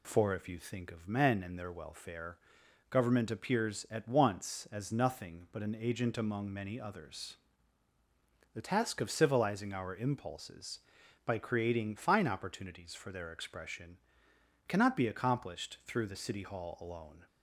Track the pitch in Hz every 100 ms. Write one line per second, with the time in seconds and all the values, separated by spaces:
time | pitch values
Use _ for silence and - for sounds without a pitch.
0 | - - 104 92 - 85 - 98 87 85
1 | 85 120 143 104 90 90 87 85 78 80
2 | - 85 85 87 _ _ _ _ _ 131
3 | 120 123 110 110 - 123 110 104 - 110
4 | 107 135 131 90 - - - 107 98 113
5 | 127 - 87 85 87 110 107 110 117 113
6 | 120 117 110 101 101 98 98 120 104 90
7 | 73 - - - _ _ _ _ _ _
8 | _ _ _ _ _ 110 - 202 233 -
9 | 110 - 156 131 104 104 104 95 92 92
10 | 127 139 82 73 - - - - _ _
11 | - _ - 113 - 120 113 117 107 104
12 | - 208 160 95 95 - 95 90 85 -
13 | 104 92 85 82 - 87 80 - 85 87
14 | _ _ _ _ _ _ - 185 254 247
15 | 117 - 127 123 92 87 - - - 123
16 | 107 98 - 104 92 98 87 - 87 85
17 | 78 80 - _